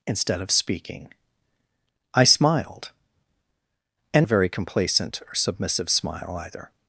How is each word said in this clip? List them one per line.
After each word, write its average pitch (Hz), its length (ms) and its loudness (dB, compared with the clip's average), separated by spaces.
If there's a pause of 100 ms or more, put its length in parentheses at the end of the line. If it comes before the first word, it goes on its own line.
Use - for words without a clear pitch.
Instead 101 340 -2
of 95 80 -8
speaking, - 640 -4 (1000)
I 131 80 8
smiled; - 680 2 (1200)
and 151 140 6
a 160 40 6
very 98 240 4
complacent 90 720 -2
or - 120 -18
submissive 92 540 -4
smile 82 520 -4
either. 82 300 -14 (180)